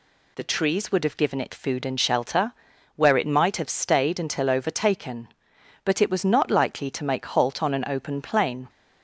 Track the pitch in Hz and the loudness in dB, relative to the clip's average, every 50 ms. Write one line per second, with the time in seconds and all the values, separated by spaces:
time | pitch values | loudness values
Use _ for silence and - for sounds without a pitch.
0 | _ _ _ _ _ _ _ - 127 - - - 165 151 160 165 147 - - 147 | _ _ _ _ _ _ _ -12 -6 -6 -2 0 0 0 0 -2 -2 -2 -2 0
1 | 151 151 - - 156 135 - 135 127 - - - - 139 127 131 131 135 131 127 | 0 -2 0 0 -2 0 0 -4 -6 -6 -10 -8 -4 -4 -4 -2 -4 -4 -2 -2
2 | - - 123 120 120 - - 170 208 240 - _ _ _ _ _ _ _ _ - | 0 0 0 0 0 0 0 0 0 0 -6 _ _ _ _ _ _ _ _ 4
3 | 151 147 135 131 - 151 147 147 165 196 - - 151 - - - - - 160 139 | 4 6 6 4 2 2 2 2 2 2 0 -4 -6 -6 -6 -8 0 2 2 2
4 | 131 151 175 - 165 151 - - 135 135 131 131 131 156 - - - 214 196 - | 2 0 -2 -2 -4 -4 -2 0 2 2 2 0 0 -4 -4 0 2 2 2 0
5 | - 135 120 117 117 - _ _ _ _ _ _ _ - _ _ _ - 190 - | -4 -10 -8 -10 -10 -14 _ _ _ _ _ _ _ -20 _ _ _ -2 2 2
6 | 202 - 185 180 - 190 208 262 - - 233 170 135 - - - 143 135 - - | 2 2 2 0 2 4 4 4 2 4 2 2 2 2 0 -6 -6 -6 -6 -4
7 | 147 139 135 - - - - 165 131 135 - - 165 147 139 135 127 - 139 135 | -2 -2 -2 -4 -4 0 2 2 2 2 0 -2 -2 -2 -2 -2 -2 -4 -4 -6
8 | - - 143 143 139 - - 220 185 131 123 127 131 127 _ _ _ _ _ _ | -4 -4 -6 -6 -6 -2 0 0 0 0 -4 -8 -12 -16 _ _ _ _ _ _